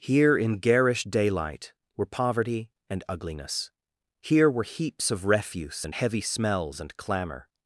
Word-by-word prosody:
Here 145 Hz, +3 st, +6 dB
in 110 Hz, -1 st, 0 dB
garish 120 Hz, +3 st, +4 dB
daylight 95 Hz, -7 st, -1 dB, 0.2 s
were -, -, -2 dB
poverty 115 Hz, -2 st, -2 dB, 0.2 s
and 95 Hz, -2 st, -6 dB
ugliness, 80 Hz, -6 st, -5 dB, 0.5 s
here 155 Hz, 0 st, +6 dB
were 120 Hz, -5 st, -1 dB
heaps 155 Hz, +4 st, -2 dB
of 95 Hz, -5 st, -4 dB
refuse 100 Hz, -7 st, 0 dB
and 80 Hz, -2 st, -8 dB
heavy 115 Hz, +2 st, -1 dB
smells 100 Hz, -, -1 dB
and -, -, -12 dB
clamor. 90 Hz, -, -5 dB
105 Hz, 140 wpm, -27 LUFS, 90-120 Hz, 0.5 s, Here